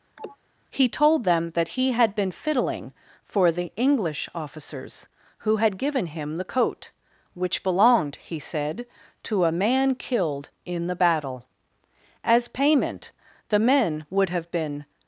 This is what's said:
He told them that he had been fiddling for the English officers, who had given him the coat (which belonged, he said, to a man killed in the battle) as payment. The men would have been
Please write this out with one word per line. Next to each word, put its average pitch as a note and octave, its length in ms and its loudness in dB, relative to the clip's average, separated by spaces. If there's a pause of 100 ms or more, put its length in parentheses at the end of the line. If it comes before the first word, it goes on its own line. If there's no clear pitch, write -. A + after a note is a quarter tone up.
(720)
He C4+ 140 2
told D4 380 2
them E3+ 240 2
that E3 180 -2
he C4 240 -2
had A3+ 240 2
been F#3+ 160 0
fiddling D#3 640 -4 (320)
for F3+ 260 4
the F3 240 -4
English A#3 580 0
officers, - 720 -10 (340)
who G#3+ 180 0
had G3+ 200 0
given C4 300 -2
him D3+ 300 -6
the F3+ 100 -6
coat - 440 -2 (420)
(which F3+ 280 -4
belonged, F#3+ 540 2
he - 240 -8
said, D3+ 480 -4 (360)
to G3 200 0
a E3 80 4
man B3+ 440 2
killed D#3+ 540 -2 (140)
in F3 240 -4
the F3+ 80 -2
battle) D3+ 500 0 (800)
as A#3+ 240 2
payment. B3+ 640 0 (380)
The G#3 100 2
men G#3+ 520 2
would G3 180 2
have E3 220 -4
been D3+ 340 -4 (220)